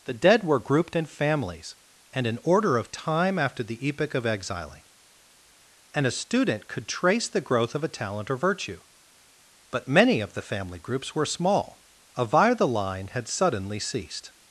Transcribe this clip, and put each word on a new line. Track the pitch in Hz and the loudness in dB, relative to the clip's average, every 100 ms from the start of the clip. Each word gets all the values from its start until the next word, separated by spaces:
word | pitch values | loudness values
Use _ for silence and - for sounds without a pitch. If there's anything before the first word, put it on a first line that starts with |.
The | - | -10
dead | 117 175 233 | 4 6 6
were | 180 135 | 4 0
grouped | - 143 160 | 4 2 2
in | 170 | -4
families | 156 - 147 151 98 82 - - _ _ _ | -6 -2 0 0 -2 -8 -14 -20 _ _ _
and | 131 | -4
in | 120 117 | -2 -2
order | 160 185 214 120 | 2 4 4 0
of | - | -2
time | - - 160 185 190 | -6 -2 0 0 0
after | 139 - | -2 -4
the | 113 117 139 | -8 -4 -6
epoch | 143 151 | -4 -4
of | 139 | -2
exiling, | 113 104 95 92 76 - _ _ _ _ _ _ _ _ _ _ _ | -2 -4 -4 -8 -10 -14 _ _ _ _ _ _ _ _ _ _ _
and | 151 131 | -2 -2
a | |
student | - - 247 233 110 - | -2 -2 0 0 -2 -6
could | - 113 | -10 -8
trace | - 175 226 - | 0 0 0 -2
the | 202 | -4
growth | 143 120 117 | 0 0 2
of | 147 | -2
a | 156 | -6
talent | - 101 104 104 | -6 -6 -6 -4
or | 131 | 0
virtue. | 180 196 - 85 - _ _ _ _ _ _ _ _ | 0 -2 -8 -10 -16 _ _ _ _ _ _ _ _
But | 123 131 | -8 4
many | 151 247 160 | 6 6 4
of | 101 | -2
the | - | -8
family | - 104 92 87 | -6 -6 -6 -10
groups | 95 131 - | -6 -6 -4
were | 156 | -4
small; | 143 - 175 185 - - _ _ _ | -4 0 2 2 -2 -12 _ _ _
a | - | -2
via | 117 151 214 | 4 6 6
the | 240 180 | 6 2
line | 113 98 95 98 | 2 0 -4 -6
had | 127 110 | -6 -6
suddenly | - 185 107 95 107 | 0 2 2 -4 -6
ceased. | - 120 87 - - _ _ | -4 -6 -6 -12 -14 _ _